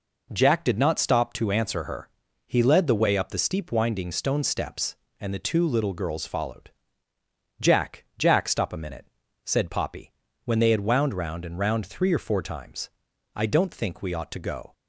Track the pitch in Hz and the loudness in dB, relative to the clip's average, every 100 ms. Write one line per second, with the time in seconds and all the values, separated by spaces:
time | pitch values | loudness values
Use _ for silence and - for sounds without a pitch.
0 | _ _ _ 101 131 165 131 104 143 - | _ _ _ 2 4 4 2 2 2 2
1 | - 123 120 - 107 104 113 87 80 64 | 2 2 2 -2 0 0 0 -4 -4 -8
2 | - _ _ _ _ 123 120 165 156 107 | -10 _ _ _ _ 2 6 4 4 2
3 | 104 98 92 - - 196 175 113 117 98 | 2 2 0 -4 -2 -4 0 0 0 -2
4 | 90 85 139 147 143 - 82 - - - | -4 -4 -2 -2 -2 -4 -6 -6 -8 -8
5 | _ _ 101 101 - 165 170 117 104 87 | _ _ -6 -4 -2 0 2 2 0 -2
6 | 90 78 - 80 71 57 - _ _ _ | -4 -4 -4 -4 -4 -8 -20 _ _ _
7 | _ _ _ _ _ _ - 127 76 - | _ _ _ _ _ _ 2 2 0 -12
8 | _ - 165 120 - - 95 82 78 - | _ 0 4 4 2 -2 -2 -4 -8 -10
9 | _ _ _ _ - 117 90 98 76 85 | _ _ _ _ -2 -2 0 -2 -4 -6
10 | - _ _ _ - 113 113 110 101 127 | -16 _ _ _ -2 2 4 4 2 2
11 | 147 92 80 82 85 85 101 113 98 - | 2 -2 -4 -6 -6 -2 0 0 -4 -2
12 | 190 175 - 101 80 76 62 - - _ | 0 0 0 -2 -2 -10 -10 -12 -14 _
13 | _ _ _ - 110 147 190 - 101 - | _ _ _ -4 0 2 0 -2 -6 -4
14 | 95 85 82 92 87 69 52 _ | -4 -4 -6 -8 -6 -6 -10 _